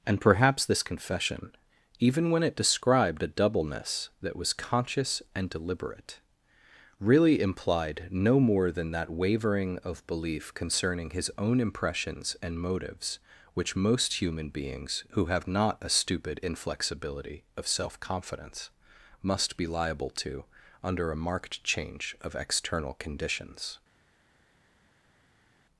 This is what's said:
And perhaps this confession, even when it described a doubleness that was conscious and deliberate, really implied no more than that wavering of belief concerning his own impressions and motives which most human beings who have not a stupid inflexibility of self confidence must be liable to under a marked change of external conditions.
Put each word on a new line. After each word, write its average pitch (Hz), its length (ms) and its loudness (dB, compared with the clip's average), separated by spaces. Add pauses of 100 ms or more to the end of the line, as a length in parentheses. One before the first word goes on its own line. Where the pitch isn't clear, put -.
And 101 140 2
perhaps 120 460 6
this - 180 2
confession, - 680 -6 (480)
even 160 320 4
when 165 100 4
it 160 140 0
described 113 680 4
a 87 60 -2
doubleness 80 800 0 (120)
that 92 140 -4
was - 180 -2
conscious - 680 -2 (140)
and 95 140 -2
deliberate, 80 720 -8 (800)
really 143 400 8
implied 87 680 0
no 101 300 6
more 98 320 6
than 82 200 -2
that 82 200 -2
wavering 95 720 0
of 87 240 -8
belief 82 480 -4
concerning 87 560 -2
his 85 260 -4
own 117 220 2
impressions - 800 -4
and 85 200 -4
motives - 580 -4 (360)
which 87 220 -2
most 107 380 2
human 80 360 -2
beings 67 600 -6
who 92 160 2
have 87 200 0
not 98 340 2
a 78 80 -8
stupid 80 540 0
inflexibility 73 1000 -6 (120)
of - 100 -8
self - 340 -4
confidence - 720 -6 (520)
must 95 340 0
be 90 100 -2
liable 80 440 -2
to - 340 -8 (380)
under 90 300 -2
a 76 40 -4
marked 85 460 -4
change - 580 -4
of 82 140 -8
external - 600 -2
conditions. - 840 -8 (2000)